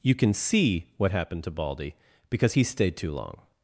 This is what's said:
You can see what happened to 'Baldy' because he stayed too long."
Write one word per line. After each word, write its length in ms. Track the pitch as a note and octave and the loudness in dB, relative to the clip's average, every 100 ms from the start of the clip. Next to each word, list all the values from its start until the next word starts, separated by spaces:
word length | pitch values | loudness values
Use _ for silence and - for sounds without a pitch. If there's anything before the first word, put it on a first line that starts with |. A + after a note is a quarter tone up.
You 140 | C3 | 2
can 180 | B2+ A2 | 4 4
see 540 | G2+ - A3 C#3+ F2 - - | 2 0 2 2 0 -6 -2
what 140 | G2 | 0
happened 320 | F#2 E2 E2+ | 0 -4 -6
to 80 | E2+ | -8
'Baldy' 420 | D#2 D2+ C#2 C#2+ - _ _ _ | -6 -6 -6 -10 -12 _ _ _
because 220 | - A#2+ | 0 2
he 120 | - | 2
stayed 320 | A#2+ - F#2+ - | 0 2 0 0
too 160 | E2 | -8
long." 300 | C#2+ G1+ G1+ _ _ | -6 -10 -16 _ _